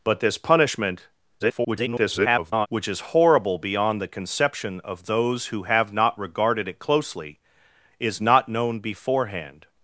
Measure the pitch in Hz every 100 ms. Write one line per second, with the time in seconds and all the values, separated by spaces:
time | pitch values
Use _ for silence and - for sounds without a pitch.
0 | - 107 110 - - 165 143 - 101 90
1 | - _ _ _ 110 - 120 110 120 117
2 | 101 - 113 120 80 113 104 113 104 92
3 | - 160 165 147 101 92 98 101 107 107
4 | 95 104 95 - 143 - 110 90 - 90
5 | 92 110 120 123 - 110 92 113 107 104
6 | 113 - 95 82 110 110 95 85 - 147
7 | 147 90 76 76 _ _ _ _ _ _
8 | 117 104 110 127 117 113 120 113 107 101
9 | - 131 110 95 73 73 - _